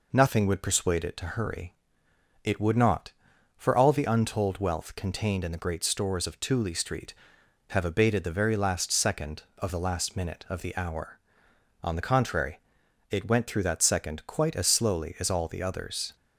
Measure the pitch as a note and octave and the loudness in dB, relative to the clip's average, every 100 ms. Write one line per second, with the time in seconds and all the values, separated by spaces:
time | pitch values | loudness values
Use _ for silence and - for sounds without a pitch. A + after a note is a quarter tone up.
0 | _ B2 C3+ A2+ G2 F#2+ - - - E2+ | _ 4 6 6 4 2 0 0 2 0
1 | - - E2+ A2+ G#2+ - F2 _ _ _ | -2 -6 -8 -4 -4 -6 -10 _ _ _
2 | _ _ _ _ G#2+ G#2 G#2+ A2 A#2+ D#2+ | _ _ _ _ -4 0 2 4 4 2
3 | - _ _ _ _ _ - - C#3 C#3+ | -4 _ _ _ _ _ 2 6 6 4
4 | C3+ A2+ A2 A2 G2+ F#2 F#2+ E2 - - | 2 2 2 0 -2 0 -2 -2 -6 -8
5 | G2 - G#2+ G2 F2 E2+ F#2 E2 - - | -6 -2 -2 -2 -4 -4 -4 -2 -4 -2
6 | G2+ F#2 E2+ - - C3 G2 E2+ - E2 | -2 -2 -4 -6 -2 0 0 -4 -6 -8
7 | - - - _ _ _ _ G2 F2 D#2+ | -10 -20 -20 _ _ _ _ 0 0 4
8 | A2 G#2 F2 E2 A2 G#2+ G2 F2+ - - | 4 4 -2 0 0 2 0 0 0 0
9 | A2 - D2 D#2 - - F#2+ F2+ F#2 F2 | 0 -2 -8 -10 -14 -8 -4 -2 -2 -2
10 | - - F2+ - - F#2 F2+ - F2 D#2+ | -4 -4 -6 -6 -8 -6 -6 -4 -4 -6
11 | - - _ _ _ _ _ _ E2+ E2 | -8 -14 _ _ _ _ _ _ -4 -4
12 | - C3 A#2 E2+ C2 - _ _ _ _ | 2 2 2 0 -2 -6 _ _ _ _
13 | _ G2+ G#2 A#2+ A2+ A2 F2+ D#2+ - F2+ | _ -4 2 0 2 0 0 2 2 2
14 | - D#2 - - D#3 - F2+ - A2+ F2 | -2 -10 -8 -2 -2 0 2 2 2 0
15 | D2+ - - F2+ E2 F2+ F#2 E2+ - - | -4 -6 -2 0 -2 -4 -6 -6 -8 -8
16 | - - _ | -8 -12 _